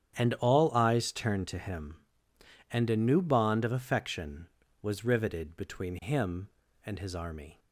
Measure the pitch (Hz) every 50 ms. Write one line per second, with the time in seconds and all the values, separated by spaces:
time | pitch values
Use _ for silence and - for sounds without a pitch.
0 | _ _ _ - 120 120 120 - 120 120 131 147 160 151 117 120 117 113 117 120
1 | 113 - - - - 113 101 98 92 - - 92 - 98 90 80 76 73 80 -
2 | _ _ _ _ _ _ _ _ - - - - _ _ - 120 117 113 110 110
3 | 113 120 139 185 185 160 139 117 110 107 107 113 117 113 123 127 127 - 135 113
4 | - - - - 82 73 71 76 85 _ _ _ _ _ _ _ - 104 104 98
5 | 110 120 123 113 110 98 87 82 80 76 80 - 95 - - - 98 90 90 90
6 | - 120 147 143 110 90 87 90 95 - _ _ _ _ _ _ _ 107 104 87
7 | 101 95 90 87 85 82 80 76 73 78 - _ _ _